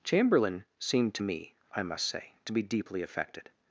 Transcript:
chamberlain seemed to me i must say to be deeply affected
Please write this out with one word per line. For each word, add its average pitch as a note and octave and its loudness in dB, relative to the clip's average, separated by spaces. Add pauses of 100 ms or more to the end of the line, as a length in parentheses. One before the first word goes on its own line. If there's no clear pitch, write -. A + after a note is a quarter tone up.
chamberlain C#3+ 4 (140)
seemed A#2+ 2
to - -4
me F#2 -4 (200)
i G#2 -2
must E2+ -4
say - -8 (120)
to A2+ -8
be A2 0
deeply G2 -4
affected - -8 (220)